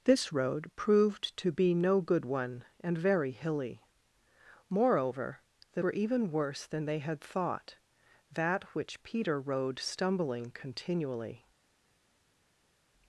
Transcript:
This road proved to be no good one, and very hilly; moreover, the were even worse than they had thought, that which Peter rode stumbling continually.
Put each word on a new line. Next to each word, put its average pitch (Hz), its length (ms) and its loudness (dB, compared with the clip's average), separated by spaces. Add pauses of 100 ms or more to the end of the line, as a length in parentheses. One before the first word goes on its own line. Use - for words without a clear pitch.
This - 300 6
road 139 440 -2
proved 208 600 2
to 180 140 0
be 180 220 4
no 185 260 4
good 165 240 2
one, 123 400 -4 (160)
and 175 160 -2
very 165 360 2
hilly; 131 500 -4 (880)
moreover, 135 720 0 (320)
the 175 100 0
were 180 100 2
even 220 380 0
worse 147 340 -2
than 156 220 -4
they 151 120 -2
had 151 220 -4
thought, - 560 -4 (560)
that 175 300 0 (120)
which - 280 -6
Peter 185 360 -2
rode 131 400 -2
stumbling 147 720 -2
continually. 131 960 -6 (1600)